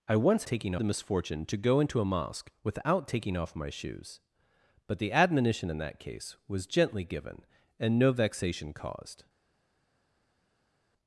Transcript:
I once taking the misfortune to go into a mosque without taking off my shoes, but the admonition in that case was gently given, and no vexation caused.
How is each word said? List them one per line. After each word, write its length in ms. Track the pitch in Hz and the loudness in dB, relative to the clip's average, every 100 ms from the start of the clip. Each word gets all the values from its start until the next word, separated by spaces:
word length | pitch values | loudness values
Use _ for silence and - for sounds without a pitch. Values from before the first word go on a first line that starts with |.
| - | 2
I 80 | |
once 300 | 110 139 220 - | 4 6 4 0
taking 300 | 117 101 90 | -2 -2 0
the 60 | |
misfortune 640 | 107 98 - 95 - 78 80 | 0 -2 0 -2 0 -6 -4
to 100 | 104 | -2
go 240 | 120 135 | 2 4
into 220 | 151 123 | 4 2
a 40 | 98 | 0
mosque 460 | 92 69 - - _ | 0 -2 -10 -16 _
without 460 | 110 - - 185 139 | -6 -4 -2 -2 -2
taking 300 | 120 104 90 | -4 -2 -2
off 180 | 82 82 | -4 -6
my 140 | 71 | -8
shoes, 500 | - 73 50 - - _ _ _ _ _ _ - | -6 -10 -10 -14 -20 _ _ _ _ _ _ -8
but 140 | 104 | -4
the 140 | 104 | 0
admonition 560 | 135 180 151 117 110 87 | 4 4 6 4 2 -2
in 80 | 78 | -4
that 220 | 78 - | -6 -8
case 360 | - 57 - - - | -12 -12 -14 -18 -6
was 220 | 98 - | -6 0
gently 380 | 170 165 107 87 | 2 2 0 -6
given, 400 | 80 71 50 _ _ _ _ | -6 -8 -16 _ _ _ _
and 180 | 113 117 | 2 6
no 140 | 131 | 6
vexation 600 | 123 107 - 92 82 76 | 4 0 0 -4 -4 -8
caused. 500 | - 64 - - - _ _ _ _ _ _ _ _ _ _ _ _ _ _ _ _ _ _ | -8 -10 -10 -14 -20 _ _ _ _ _ _ _ _ _ _ _ _ _ _ _ _ _ _